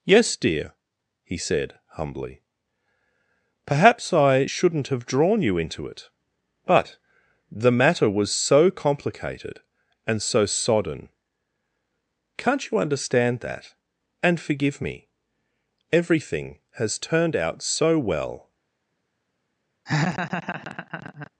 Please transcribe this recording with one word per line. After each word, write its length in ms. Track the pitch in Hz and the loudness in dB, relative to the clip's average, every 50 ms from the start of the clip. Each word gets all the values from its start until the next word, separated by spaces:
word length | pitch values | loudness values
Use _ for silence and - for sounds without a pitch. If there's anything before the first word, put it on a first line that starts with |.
| _ | _
"Yes, 320 | - 185 233 226 - - | 6 6 6 6 4 -2
dear," 380 | _ - 110 80 73 78 82 _ _ _ _ _ _ _ _ _ _ _ | _ 0 0 0 0 -4 -8 _ _ _ _ _ _ _ _ _ _ _
he 140 | _ 92 | _ -8
said, 420 | 85 - - 90 76 69 69 - _ _ _ | -8 -4 -2 -2 -2 -2 -4 -10 _ _ _
humbly. 520 | - - 78 73 65 67 65 64 67 _ _ _ _ _ _ _ _ _ _ _ _ _ _ _ _ _ _ _ _ _ _ _ _ _ _ | -8 -8 -8 -6 -6 -8 -10 -10 -12 _ _ _ _ _ _ _ _ _ _ _ _ _ _ _ _ _ _ _ _ _ _ _ _ _ _
"Perhaps 480 | - 143 143 185 233 - - - - 185 | -2 2 6 6 6 6 4 -4 0 2
I 340 | 160 143 139 131 131 143 | 4 4 6 4 4 2
shouldn't 440 | 185 - - - 175 165 151 127 - | 0 -2 0 0 2 2 0 -2 -2
have 180 | 143 120 123 | -6 -6 -4
drawn 360 | - 131 131 156 185 226 226 | -2 0 2 2 2 2 2
you 140 | 165 107 90 | 2 2 0
into 300 | 85 80 76 - - 73 | 0 -2 -4 -6 -10 -12
it. 220 | 60 - - - _ _ _ _ _ _ _ _ _ _ _ _ | -12 -12 -16 -20 _ _ _ _ _ _ _ _ _ _ _ _
But 320 | - 180 135 - - - _ _ _ _ _ _ _ _ _ _ _ | 4 4 4 4 0 -14 _ _ _ _ _ _ _ _ _ _ _
the 200 | - 104 113 123 | -8 2 2 2
matter 380 | 120 120 127 151 175 - 143 110 | 4 6 4 4 4 4 0 2
was 220 | 95 104 104 98 | 2 0 -2 -2
so 400 | - - - - 135 143 165 190 | -2 -4 2 4 6 6 6 4
complicated 920 | 190 - - 147 143 - - 117 - - - 71 65 62 - - - - _ _ _ _ _ _ _ _ _ | 2 0 -2 -2 -2 -2 -6 -8 -8 -6 -10 -10 -10 -10 -12 -14 -14 -14 _ _ _ _ _ _ _ _ _
and 160 | - 113 107 | -4 -4 -4
so 220 | - - - 117 104 | -4 0 2 2 2
sodden. 640 | 95 - - - - 110 107 98 82 71 64 - - _ _ _ _ _ _ _ _ _ _ _ _ _ _ _ _ _ _ _ _ _ _ _ _ _ | 2 0 -4 0 0 0 0 0 -2 -8 -10 -14 -18 _ _ _ _ _ _ _ _ _ _ _ _ _ _ _ _ _ _ _ _ _ _ _ _ _
Can't 320 | - - 240 277 277 - - | -4 -2 0 0 0 -4 -4
you 80 | 226 | -2
understand 600 | 196 180 151 143 131 - - - 123 120 120 123 117 | -2 0 0 -2 -4 -4 0 2 2 2 2 -2 -4
that, 340 | - 67 62 - - - _ _ _ _ _ _ _ _ _ _ | -6 -10 -10 -10 -14 -20 _ _ _ _ _ _ _ _ _ _
and 180 | - 180 175 156 | 0 0 0 0
forgive 420 | - - 151 135 139 139 139 - | -2 -6 -2 0 -2 -2 -2 -4
me? 280 | 95 76 64 67 _ _ _ _ _ _ _ _ _ _ _ _ _ _ _ _ _ _ | -8 -8 -8 -10 _ _ _ _ _ _ _ _ _ _ _ _ _ _ _ _ _ _
Everything 680 | - 170 170 - 170 151 - - 85 76 69 67 71 _ _ _ _ | 0 0 2 2 0 0 0 -4 -6 -6 -6 -8 -14 _ _ _ _
has 260 | - 117 107 - - | -6 -4 -4 -4 -8
turned 360 | - - 160 165 170 165 147 | -4 -2 0 0 0 0 0
out 260 | 98 82 82 - - | 0 -2 -2 -4 -6
so 360 | - - - - 147 160 165 | -6 -6 -2 0 2 2 2
well!" 520 | 160 127 98 82 73 65 62 62 - - _ _ _ _ _ _ _ _ _ _ _ _ _ _ _ _ _ _ _ _ _ _ _ _ _ _ _ _ - 139 151 156 185 - - 175 156 - 170 - - 175 - - 165 - - - _ - 156 156 160 - 147 147 - _ | 2 0 0 -2 -2 -2 -6 -8 -12 -18 _ _ _ _ _ _ _ _ _ _ _ _ _ _ _ _ _ _ _ _ _ _ _ _ _ _ _ _ -4 -2 0 0 0 -2 -4 -6 -6 -6 -8 -6 -8 -12 -10 -12 -14 -14 -14 -14 _ -8 -8 -8 -10 -16 -16 -18 -18 _